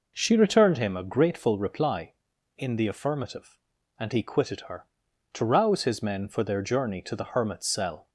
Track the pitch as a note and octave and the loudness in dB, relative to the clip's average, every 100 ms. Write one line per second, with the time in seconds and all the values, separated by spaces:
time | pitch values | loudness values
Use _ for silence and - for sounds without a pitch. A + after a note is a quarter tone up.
0 | _ - - A3 G3+ A3+ G#3 D#3 G#2+ F#2 | _ -8 2 4 6 8 6 4 -2 -4
1 | F#2 A#2+ E3 - B2 G2+ G2+ - D3+ F#2 | -4 2 2 2 -2 0 -2 -2 -2 -2
2 | D#2+ _ _ _ _ _ C3+ A2+ A2 - | -8 _ _ _ _ _ -6 -2 -2 -2
3 | C#3 D3 A#2 - - _ _ _ _ _ | -4 -4 -8 -12 -18 _ _ _ _ _
4 | A2 A#2+ - - C3 G2+ - F2+ _ _ | -4 -2 0 -2 -2 -6 -12 -14 _ _
5 | _ _ _ - A2+ D3 A3 F#3+ C3 A2 | _ _ _ -4 2 4 4 0 0 -2
6 | G#2+ G2 G2 - G#2 G2+ G2+ B2+ B2 F#2 | -4 -4 -4 -4 -2 -2 -2 -2 -2 -6
7 | - A#2 G#2 B2+ A2 F2+ - - F#2 - | -8 -8 -4 -2 -2 -4 -6 -4 -4 -6
8 | _ | _